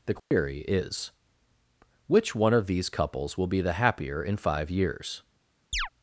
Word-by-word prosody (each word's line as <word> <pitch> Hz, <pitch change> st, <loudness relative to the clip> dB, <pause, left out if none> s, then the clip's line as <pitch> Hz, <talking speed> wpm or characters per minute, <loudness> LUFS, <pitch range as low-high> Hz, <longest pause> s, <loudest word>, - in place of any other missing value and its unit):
The -, -, +1 dB
query 70 Hz, +1 st, -1 dB
is 95 Hz, +2 st, -2 dB, 1.0 s
"Which 220 Hz, -6 st, +5 dB
One 110 Hz, -1 st, +4 dB
of 115 Hz, -5 st, +5 dB
These 90 Hz, -1 st, 0 dB
Couples 70 Hz, -, -3 dB
Will 95 Hz, -1 st, 0 dB
be 95 Hz, 0 st, +1 dB
the 90 Hz, -1 st, 0 dB
Happier 80 Hz, -, +1 dB
in 100 Hz, 0 st, -2 dB
Five 75 Hz, -4 st, -1 dB
Years?" 95 Hz, 0 st, -2 dB
95 Hz, 150 wpm, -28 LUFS, 75-105 Hz, 1.0 s, Which